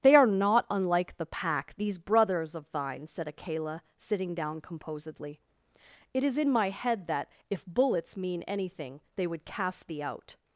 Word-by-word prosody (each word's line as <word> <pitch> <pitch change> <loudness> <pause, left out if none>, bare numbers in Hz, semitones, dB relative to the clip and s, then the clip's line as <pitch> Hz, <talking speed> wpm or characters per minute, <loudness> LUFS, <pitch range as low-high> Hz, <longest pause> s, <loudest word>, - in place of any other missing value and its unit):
"They 270 +2 +12
are 280 -3 +12
not 205 +3 +5
unlike 180 -3 +1
the 165 - -3
Pack, - - -2
these 205 -3 -1
brothers 185 -4 +4
of 160 -1 -9
thine," 140 -1 -4
said 155 0 -5
Akela, 160 +1 -5
sitting 185 -4 -2
down 155 -1 -3
composedly. 155 -2 -9 0.7
"It 260 +1 +2
is 280 0 +2
in 290 -2 +4
my 215 -6 +4
head 210 -2 -1
that, - - -1 0.2
if 195 -1 -4
bullets 185 -2 +2
mean 180 -2 -3
anything, 175 -8 -5
they 185 -3 0
would 165 -2 -6
cast 185 -2 -3
thee 150 -3 -6
out." 145 - -7
175 Hz, 170 wpm, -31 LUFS, 155-200 Hz, 0.7 s, They